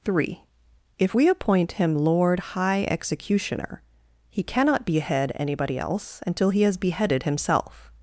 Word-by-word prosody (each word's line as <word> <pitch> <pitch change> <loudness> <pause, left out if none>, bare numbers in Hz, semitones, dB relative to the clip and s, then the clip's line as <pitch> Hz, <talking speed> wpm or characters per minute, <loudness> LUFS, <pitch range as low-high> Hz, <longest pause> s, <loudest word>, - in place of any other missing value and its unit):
(Three). - - -1 0.6
If 190 +2 +1
we 260 +8 +5
appoint 200 - +2
him 160 -6 +1
Lord 180 +3 +2
High 190 +1 +1
Executioner 165 - -3 0.5
he - - -4
cannot 270 0 +2
behead 140 -6 0
anybody 145 -2 -3
else 195 +9 -5
until 190 +2 +1
he 205 +1 +1
has 205 -2 +3
beheaded 180 -6 0
himself. 145 - -1
180 Hz, 135 wpm, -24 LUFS, 150-200 Hz, 0.6 s, we